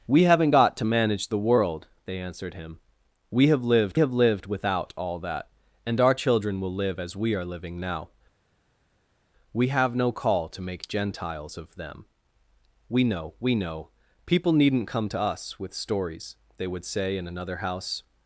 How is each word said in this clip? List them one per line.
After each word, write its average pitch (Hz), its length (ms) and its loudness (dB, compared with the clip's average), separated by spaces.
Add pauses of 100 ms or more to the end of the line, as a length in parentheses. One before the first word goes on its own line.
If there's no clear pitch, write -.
"We 147 160 6
haven't 165 280 6
got 135 280 6
to 117 80 -2
manage 110 420 2
the 107 100 -2
world," 104 500 2 (180)
they 92 140 -6
answered 92 340 -8
him. 82 260 -14 (500)
"We 131 180 6
have 131 180 4
lived 113 320 4
have 139 180 2
lived 113 320 4
without 95 500 -2
all 87 240 -6
that, 82 300 -6 (360)
and 117 140 -2
our 127 160 4
children 104 460 0
will 92 120 -4
live 95 280 -4
as 90 160 -10
we 107 180 0
are 90 100 -4
living 87 360 -10
now. 87 300 -6 (1400)
We 123 160 0
have 131 260 0
no 123 180 0
call 95 360 0
to - 140 -12
make 90 260 -10
Gentiles 87 680 -6
of 82 180 -16
them!" 80 300 -14 (840)
"We 123 160 2
know, 85 340 -2
we 123 160 0
know! 82 360 -4 (340)
People 175 300 0
needn't 135 340 4
come 107 220 -4
to 98 100 -4
us 95 400 -6
with 95 140 -10
stories," 90 640 -6 (200)
they 95 100 -6
would 90 200 -6
say 98 320 -2
in 87 100 -6
another 90 300 -8
house. 92 440 -6 (240)